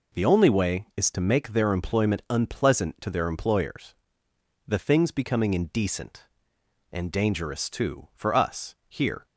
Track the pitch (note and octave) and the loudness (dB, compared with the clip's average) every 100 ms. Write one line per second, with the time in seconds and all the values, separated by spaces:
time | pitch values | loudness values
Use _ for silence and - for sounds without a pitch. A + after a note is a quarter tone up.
0 | _ - G2+ G#3 F#3 G2 F2+ F#2 - - | _ -2 4 6 6 6 2 -2 -6 -6
1 | - - F#2 C3+ - A2 G#2+ F#2+ - A2+ | -4 -2 0 0 0 0 2 2 0 0
2 | G#2+ G2+ _ A#2 A#2 - C3+ C3 E2 - | 2 0 _ 0 0 2 2 2 -2 -6
3 | - E2+ E2+ E2 A2 G#2 - - - _ | -6 -4 -2 -2 0 0 0 -8 -20 _
4 | _ _ _ _ _ _ - G#2 - D3+ | _ _ _ _ _ _ -4 -4 2 2
5 | E3+ - B2+ A#2+ G#2+ F2+ E2+ A2+ G2+ - | 2 -2 -2 0 2 0 -2 -2 -2 -4
6 | B1 - _ _ _ _ _ _ _ F2 | -10 -18 _ _ _ _ _ _ _ -8
7 | F2 F2+ G#2+ F2+ E2 C#2 - - G2+ C#2+ | -4 0 0 0 -6 -8 -10 -4 -4 -4
8 | - _ G#2+ C3 - - - _ _ - | -18 _ -2 0 -2 -6 -16 _ _ -4
9 | C3 - _ | -4 -4 _